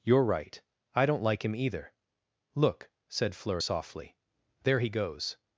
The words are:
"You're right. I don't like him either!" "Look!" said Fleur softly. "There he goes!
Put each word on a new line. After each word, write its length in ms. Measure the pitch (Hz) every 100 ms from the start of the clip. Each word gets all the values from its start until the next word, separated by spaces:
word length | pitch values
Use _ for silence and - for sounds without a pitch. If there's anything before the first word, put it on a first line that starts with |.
"You're 200 | - 131
right. 360 | 120 85 73 - _ _ _
I 100 | 123
don't 160 | 139 143
like 240 | 110 107
him 100 | 110
either!" 380 | 110 131 85 - _ _ _ _ _ _
"Look!" 340 | 143 147 - - _ _
said 280 | - 107
Fleur 260 | - 110 90
softly. 640 | - 87 - 80 73 _ _ _ _ _
"There 160 | 135 131
he 100 | 120
goes! 480 | 107 95 76 - - _